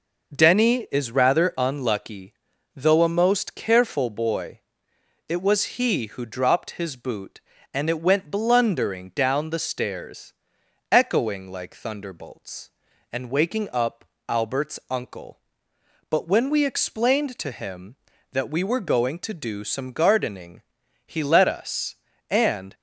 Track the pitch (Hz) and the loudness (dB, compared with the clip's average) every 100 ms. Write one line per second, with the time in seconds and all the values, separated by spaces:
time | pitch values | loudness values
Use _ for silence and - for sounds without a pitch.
0 | _ _ _ 139 160 196 226 247 214 139 | _ _ _ 4 6 8 4 2 0 -2
1 | 120 123 127 139 180 - 131 143 123 104 | 0 4 4 4 2 0 -2 0 -2 -2
2 | - 101 95 _ _ _ _ - 143 160 | -4 -12 -12 _ _ _ _ -2 4 6
3 | 170 170 180 202 - - - 233 240 - | 4 4 2 2 -4 -8 2 2 2 -2
4 | 123 107 117 104 85 - _ _ _ _ | -4 -2 0 0 -4 -14 _ _ _ _
5 | _ _ _ 175 190 208 - - 247 170 | _ _ _ 0 2 2 0 -2 0 0
6 | 110 - 117 123 127 170 - - 170 127 | -2 -8 -8 0 2 2 -2 -8 -8 -6
7 | 131 107 98 - _ _ _ 139 156 160 | -6 -6 -8 -16 _ _ _ -4 -2 0
8 | 170 196 160 196 226 240 233 147 110 92 | 2 2 0 -4 2 4 4 2 -2 -4
9 | 92 - 131 139 156 160 - - 107 92 | -8 -2 0 0 -2 -6 -6 -4 -4 -4
10 | 76 - - _ _ _ _ _ _ 226 | -10 -14 -20 _ _ _ _ _ _ 4
11 | 254 156 113 98 95 92 90 - 117 107 | 4 0 0 -4 -8 -10 -10 -10 -8 -8
12 | 98 87 82 - - - - _ _ _ | -10 -12 -14 -14 -16 -16 -16 _ _ _
13 | _ 123 123 135 170 220 208 123 117 _ | _ -10 -2 0 0 -2 -2 -2 -2 _
14 | _ _ - 117 113 131 147 - _ 127 | _ _ -4 -2 0 -2 -4 -10 _ -8
15 | 123 90 60 - _ _ _ _ _ _ | -6 -12 -14 -18 _ _ _ _ _ _
16 | _ 180 175 208 262 302 285 - - 220 | _ -2 2 0 2 2 0 -2 -6 0
17 | 240 277 294 247 143 - 104 92 92 - | 2 2 -2 -6 -10 -6 -8 -8 -14 -18
18 | _ _ _ 131 123 156 190 247 160 123 | _ _ _ -4 -2 -2 0 -2 0 0
19 | 123 170 - 170 117 101 104 - 131 123 | 0 -4 -10 -8 -6 -6 -6 -8 -8 0
20 | 170 214 131 98 87 90 _ _ _ _ | 2 2 0 -8 -14 -18 _ _ _ _
21 | _ 160 143 165 160 90 - - - - | _ -6 4 6 4 0 -10 -10 -10 -14
22 | _ _ _ 208 220 104 95 - | _ _ _ 0 0 -2 -8 -16